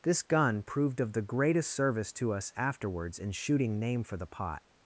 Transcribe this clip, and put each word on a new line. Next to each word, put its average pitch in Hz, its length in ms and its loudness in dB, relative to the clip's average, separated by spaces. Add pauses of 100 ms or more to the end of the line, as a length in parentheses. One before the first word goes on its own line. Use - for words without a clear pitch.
This 170 200 2
gun 123 400 4
proved 143 360 0
of 113 140 0
the 113 80 0
greatest 143 500 2
service 120 420 0
to 117 200 0
us 98 220 -4
afterwards 95 640 -4
in 98 120 -4
shooting 117 480 0
name 117 240 0
for 101 140 -6
the 87 80 -6
pot. 82 380 -6 (220)